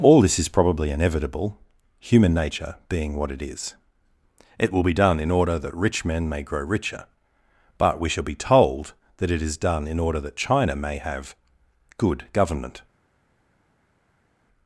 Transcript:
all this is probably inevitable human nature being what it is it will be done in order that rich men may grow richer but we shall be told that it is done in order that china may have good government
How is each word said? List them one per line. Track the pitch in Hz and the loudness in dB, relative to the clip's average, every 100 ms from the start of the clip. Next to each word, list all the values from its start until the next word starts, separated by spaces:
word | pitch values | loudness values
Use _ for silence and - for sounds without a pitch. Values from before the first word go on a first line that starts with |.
all | 135 156 | 10 8
this | 95 - | 6 2
is | 78 | 0
probably | - 87 78 76 | 2 4 2 -2
inevitable | 71 87 80 73 71 101 - _ _ _ _ | 0 0 0 -4 -6 -8 -8 _ _ _ _
human | - 120 95 | 2 4 6
nature | 82 76 - - - _ | 2 -2 -6 -12 -16 _
being | 87 76 | -6 -4
what | 73 73 | -4 -6
it | 67 | -6
is | 71 - - - _ _ _ _ _ _ _ - | -10 -10 -14 -16 _ _ _ _ _ _ _ -4
it | 110 | 0
will | 92 | 2
be | 90 | 2
done | 85 98 80 | 4 2 2
in | 78 | 0
order | 90 87 82 | 0 0 -2
that | 69 | -6
rich | 85 107 - | -4 -4 -2
men | 90 82 80 | -4 -4 -4
may | 73 | -6
grow | 71 73 | -6 -8
richer | 71 104 - - - _ _ _ _ _ _ _ | -4 -4 -6 -12 -18 _ _ _ _ _ _ _
but | 87 78 | 0 0
we | 82 | -4
shall | - | -4
be | 76 | -6
told | 76 - 131 80 67 73 _ _ _ | -10 4 4 4 0 -12 _ _ _
that | 92 | -2
it | 85 | -2
is | 78 76 | -2 -4
done | 92 80 76 | -2 -2 -4
in | 82 | -2
order | 82 78 | -2 -4
that | 71 | -8
china | - - 135 104 | -10 -2 0 0
may | 71 73 73 | -4 -6 -8
have | 78 69 69 - _ _ _ _ _ - | -8 -10 -12 -20 _ _ _ _ _ -4
good | 101 69 - | -2 -2 -4
government | 104 92 76 64 - _ _ _ _ _ _ _ _ _ _ _ _ _ _ _ _ _ _ | 0 0 -2 -8 -16 _ _ _ _ _ _ _ _ _ _ _ _ _ _ _ _ _ _